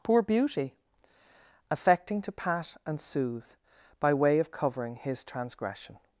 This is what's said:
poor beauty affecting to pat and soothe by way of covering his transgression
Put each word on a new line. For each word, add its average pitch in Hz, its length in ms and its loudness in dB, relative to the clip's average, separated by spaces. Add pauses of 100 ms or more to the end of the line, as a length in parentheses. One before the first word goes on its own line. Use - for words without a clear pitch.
poor 233 180 6
beauty 220 520 0 (960)
affecting 185 520 2
to 196 120 -8
pat 170 420 -4 (100)
and 156 140 -4
soothe 120 540 -4 (480)
by 147 120 4
way 147 260 4
of 160 120 -2
covering 120 460 -2
his 131 260 -6
transgression - 720 -8 (240)